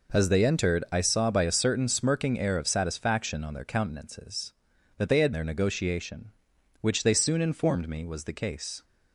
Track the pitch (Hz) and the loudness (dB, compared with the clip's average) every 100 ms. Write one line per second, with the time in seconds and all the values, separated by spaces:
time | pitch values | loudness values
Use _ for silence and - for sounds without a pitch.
0 | _ 104 95 95 117 156 90 85 - 90 | _ 2 4 4 4 4 2 2 0 0
1 | 90 113 113 101 85 - 127 127 127 - | 0 2 2 2 2 2 0 0 0 0
2 | 127 139 139 123 98 92 73 101 90 - | 0 0 0 0 0 0 0 0 0 -2
3 | 117 110 - 76 76 71 67 113 101 76 | 0 0 -2 -6 -6 -8 -4 -2 -2 -6
4 | - - - - - _ _ _ _ _ | -14 -16 -12 -12 -12 _ _ _ _ _
5 | 104 143 151 82 80 76 98 - 90 87 | 2 4 4 0 -4 0 0 0 -2 -2
6 | - - 107 _ _ _ _ _ 110 110 | -6 -14 -16 _ _ _ _ _ -2 2
7 | 113 107 - 165 165 151 160 90 80 78 | 2 2 2 2 0 2 0 0 -2 -6
8 | 85 78 76 76 107 73 - - _ _ | -6 -8 -8 -6 -6 -6 -10 -12 _ _
9 | _ | _